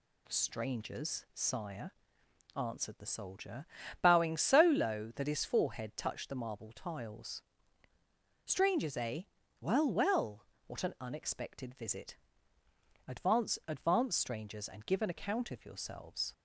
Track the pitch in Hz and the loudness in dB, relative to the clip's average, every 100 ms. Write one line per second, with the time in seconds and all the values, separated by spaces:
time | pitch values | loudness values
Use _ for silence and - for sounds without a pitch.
0 | _ _ - - - 123 123 120 - 101 | _ _ -8 -4 -4 -2 -2 -2 -4 -6
1 | 160 - - - - 120 104 98 151 _ | -6 -6 -10 -6 -2 -2 -4 -6 -10 _
2 | _ _ _ _ - - 120 - - - | _ _ _ _ -10 -4 -4 -4 -8 -6
3 | 104 - 95 98 101 113 - - - - | -10 -8 -8 -8 -10 -10 -12 -14 -14 4
4 | 175 175 165 160 - 277 349 262 117 107 | 8 8 6 0 6 8 10 6 2 0
5 | 110 - 143 151 - 240 143 113 110 - | -4 -2 -2 -2 2 2 2 -2 -8 -4
6 | - - - 131 113 104 110 - 180 156 | -4 -4 -6 -4 -4 -6 -10 -10 -8 -6
7 | 113 110 113 - _ _ _ _ _ _ | -8 -10 -10 -12 _ _ _ _ _ _
8 | _ _ _ _ - - 392 359 160 131 | _ _ _ _ -6 2 4 4 0 -2
9 | 117 139 - _ _ _ 123 247 302 180 | -2 -2 -6 _ _ _ 2 4 4 4
10 | 330 359 113 104 _ _ - - - - | 4 2 0 -6 _ _ -12 -4 -4 -4
11 | 123 147 - - 120 - 123 127 110 95 | -6 -6 -6 -6 -6 -6 -12 -8 -6 -6
12 | - - _ _ _ _ _ _ _ _ | -8 -16 _ _ _ _ _ _ _ _
13 | - 123 180 233 165 - - 127 - 196 | -12 -2 4 4 2 -4 -4 -2 4 4
14 | 254 - - 110 104 107 - 101 - 190 | 4 -2 -2 -4 -4 -8 -8 -10 0 0
15 | 202 - - 226 240 117 - - - 92 | 2 -2 -2 -2 -2 -8 -10 -10 -8 -8
16 | 82 - - - | -10 -6 -6 -6